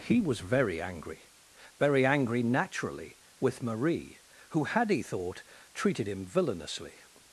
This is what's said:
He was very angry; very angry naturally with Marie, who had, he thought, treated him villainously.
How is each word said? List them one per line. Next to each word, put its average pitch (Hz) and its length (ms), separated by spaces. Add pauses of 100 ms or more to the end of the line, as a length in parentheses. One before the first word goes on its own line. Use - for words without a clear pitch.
He 226 180
was 156 200
very 95 420
angry; 85 480 (480)
very 139 280
angry 131 360
naturally 117 760 (220)
with - 220
Marie, 117 580 (300)
who 151 140
had, 226 260
he 156 140
thought, 92 400 (300)
treated 120 360
him 95 180
villainously. 90 680 (400)